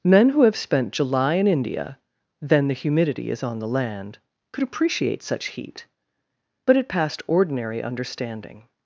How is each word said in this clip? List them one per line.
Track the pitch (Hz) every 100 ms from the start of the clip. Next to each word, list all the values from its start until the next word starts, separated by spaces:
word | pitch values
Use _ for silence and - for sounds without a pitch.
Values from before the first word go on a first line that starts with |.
Men | 180 190 247
who | 294
have | 240
spent | - - 139 107
July | - 135 131 135
in | 175 202
India, | 156 120 - 71 135 _ _ _ _
then | 147 151 139
the |
humidity | 131 151 151 165 123 117
is | 120
on | 123 113
the | 110
land, | 131 120 101 98 - _ _ _
could | -
appreciate | 269 - 330 - 123 110
such | - - -
heat, | - - - - _ _ _ _ _ _ _
but | -
it | 262 262
passed | 175 156 - -
ordinary | 170 185 135 113 113
understanding. | 117 123 123 - 120 110 107 107 _ _